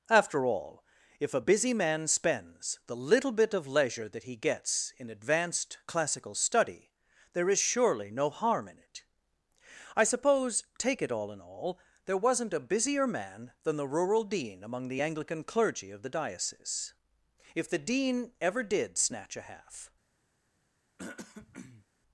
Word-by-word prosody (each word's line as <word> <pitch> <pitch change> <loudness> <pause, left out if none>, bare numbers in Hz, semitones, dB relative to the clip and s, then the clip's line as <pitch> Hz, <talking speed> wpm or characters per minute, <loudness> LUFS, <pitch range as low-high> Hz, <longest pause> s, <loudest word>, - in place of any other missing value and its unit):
After 210 -11 +6
all, 125 - -3 0.4
if - - -3
a - - +1
busy 245 +3 +4
man 160 -6 +1
spends 105 - +1
the 120 - -8
little 255 - +3
bit 220 0 +3
of 190 -7 -1
leisure 120 -6 +1
that 115 - -11
he 125 -1 -10
gets 110 - 0
in 125 -3 -13
advanced 155 - 0
classical 145 -10 -2
study, - - +2 0.4
there 175 +2 +1
is 200 - +5
surely 140 - +3
no 140 +7 0
harm 225 +9 0
in - - -22
it. - - -17 0.9
I 220 - +7
suppose, 250 +1 +3
take 260 +1 0
it - - -1
all 105 -1 -4
in 100 - -16
all, 150 - -8 0.3
there 190 - 0
wasn't 240 -1 +2
a - - 0
busier 270 - +2
man 115 - -7
than 155 -1 -1
the 140 -1 -3
Rural 180 +10 +2
Dean 115 - -5
among 125 +4 -8
the 130 +2 -2
Anglican 155 +1 -3
clergy 215 - 0
of 100 0 -16
the - - -8
diocese. - - -4 0.6
If 165 -1 -3
the 175 - +1
Dean 245 - -1
ever 185 +10 +1
did 425 - -1
snatch - - +1
a - - -9
half - - -16
165 Hz, 155 wpm, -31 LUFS, -, 0.9 s, I